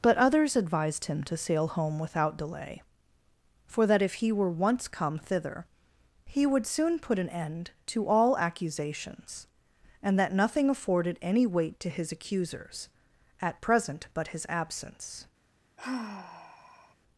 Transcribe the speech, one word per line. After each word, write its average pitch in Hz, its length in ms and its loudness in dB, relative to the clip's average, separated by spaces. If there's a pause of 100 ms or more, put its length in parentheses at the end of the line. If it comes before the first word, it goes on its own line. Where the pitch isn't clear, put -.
But 233 160 6
others 277 380 4
advised 156 500 0
him 170 200 -4
to 165 120 -4
sail 160 300 0
home 156 320 -2
without 151 380 -2
delay; 151 440 -10 (840)
for 220 180 4
that 208 160 6
if 190 140 0
he 226 160 0
were 202 180 2
once 190 380 0
come 156 320 -4
thither, 170 480 -4 (580)
he 285 220 0
would 269 180 2
soon 330 320 0
put 226 220 0
an 175 100 -2
end 165 420 -8 (160)
to 220 200 -2
all 226 300 6
accusations, - 1080 -6 (560)
and 196 180 4
that 175 140 2
nothing 226 360 4
afforded 175 520 0
any 214 240 2
weight 175 360 0
to 180 80 -4
his 160 220 -6
accusers - 800 -6 (520)
at 170 200 -4
present 220 520 2
but 160 140 -4
his - 200 -10
absence. - 800 -8 (1900)